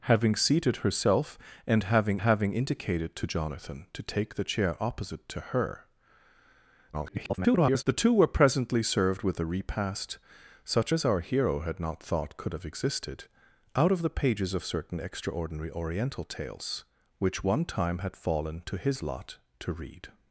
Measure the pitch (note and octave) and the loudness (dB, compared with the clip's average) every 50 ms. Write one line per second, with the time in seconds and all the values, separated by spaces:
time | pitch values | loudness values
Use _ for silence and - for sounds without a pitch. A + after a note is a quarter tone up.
0 | - - A#2+ A2 A#2 A2 G#2+ - - - C#3+ E3+ - C3+ A2+ - - G2+ - - | 6 6 4 6 6 4 4 4 4 4 4 4 4 2 0 2 0 0 0 4
1 | - G#2+ F#2+ A#2 D3+ - - - - - - - - - A2+ A2 F#2+ F#2 A#2 A2+ | 4 4 4 4 2 -2 -10 -18 -20 -20 -20 -12 0 2 2 2 4 4 4 4
2 | G#2 G#2+ G2+ G2 G2 A#2 A2 G2+ G#2+ G2 F2 A2 C3+ - - - - - F2+ E2 | 4 4 0 2 4 4 4 4 4 0 2 0 0 0 -2 -4 0 -2 0 0
3 | E2 D#2+ _ - - E2+ - E2+ D#2 D#2 C#2+ - - - C#2+ C#2 E2+ _ - - | 0 -4 _ -6 -6 -2 -2 -2 -2 -2 -6 -8 -10 -10 -10 -10 -12 _ -12 -12
4 | G#2+ - - G#2 G#2+ - - - G2 - - - G2+ F2 E2 - G#2+ A#2 - - | -10 -4 -2 -2 -2 -2 -4 -6 -4 -2 0 0 0 0 0 0 -4 -4 -4 -4
5 | G2 - E2 - _ - - F2+ - - - B2+ A2+ - - - - _ _ _ | -8 -8 -8 -12 _ -10 -10 -10 -8 -2 -2 -2 -2 -2 -6 -12 -16 _ _ _
6 | _ _ _ _ _ _ _ _ _ _ _ _ _ _ _ _ _ _ - D2+ | _ _ _ _ _ _ _ _ _ _ _ _ _ _ _ _ _ _ -6 -6
7 | D2+ - - - - - - - F#2 A#3 B3+ F3 D#3 C3 C3+ B2+ - - B2+ - | -6 -6 -8 -8 -6 -4 -4 0 2 2 4 4 4 4 4 2 2 0 0 2
8 | - A#3 A#3+ G#3+ E3 - - - D3+ C3+ - C#3 B2 - B2+ A#2 A2 - - G#2+ | 2 4 6 6 4 4 6 6 6 6 6 2 0 0 0 0 0 2 2 2
9 | F#2+ F#2+ F#2+ F#2 - F#2+ F2 - E2 E2 F2 F#2+ - - - A2 G2+ F#2+ G2 - | 2 2 2 2 0 -2 0 0 -2 -2 -2 -4 -4 -4 -4 -2 -2 -2 -4 -6
10 | - - - - _ - - - - - - - _ - - A#2+ A2 - D#3+ D#3+ | -10 -10 -12 -16 _ -20 -20 -20 -20 -20 -20 -20 _ 0 0 0 2 2 0 2
11 | - C3 G#2 F2 E2+ - B2+ C3+ C3 F2+ C#2+ D2 D#2+ E2+ D#2+ - E2+ D#2+ D#2+ - | 2 2 2 2 0 0 0 2 2 2 0 0 -2 -4 -4 -2 -4 -4 -4 -6
12 | - - - D#2+ D2 - - - - - D#2 D#2 - D#2+ - - - - - - | -4 -2 -2 -2 -2 -4 -8 -8 -6 -6 -6 -4 -8 -8 -6 -2 -2 -2 -2 -2
13 | - - C2+ - - _ _ _ _ _ _ _ _ _ _ B2+ D3+ F3+ G3 E3+ | -6 -8 -10 -12 -14 _ _ _ _ _ _ _ _ _ _ 2 4 4 4 2
14 | E3 D#3+ - - - C3+ A2 G2+ G2 F2+ F#2+ F2+ - - - E2 - - F2 D#2+ | 0 -2 0 2 2 2 2 2 0 -2 -2 -4 -4 -2 -4 -4 -4 -4 -6 -6
15 | D2+ F#2 - - - - - E2+ E2 D#2+ E2 D2+ D#2+ D#2+ - E2+ E2 D#2+ E2 F#2+ | -6 -8 -10 -6 -6 -4 -4 -4 -4 -4 -4 -6 -6 -6 -4 -4 -4 -2 -2 -2
16 | A#2 C3+ - - E2 _ - - D2+ B1+ G1+ - - - - - - _ _ _ | -2 -2 -4 -6 -8 _ -8 -8 -8 -8 -8 -10 -8 -8 -8 -10 -12 _ _ _
17 | _ _ _ _ G2 F#2 - - - F#2+ G2+ C#3+ E3+ - - - F2+ E2+ F2 F2 | _ _ _ _ 0 0 0 2 0 2 2 2 0 -2 0 0 0 0 0 -2
18 | F#2+ F#2 - - - F2+ D#2+ D2+ D#2 D#2+ D#2 E2+ - - - F2+ - C3+ C3+ - | -4 -6 -6 -4 -2 0 0 0 0 -2 -6 -8 -8 -6 -8 -2 -2 -2 -2 -2
19 | - D2 C2 - - - - - _ _ _ _ - - E2 E2+ D2+ C2 D#2+ F#2 | -4 -6 -6 -6 -10 -14 -16 -18 _ _ _ _ -6 -6 -4 -4 -8 -12 -12 -16
20 | - - - _ _ _ | -18 -18 -20 _ _ _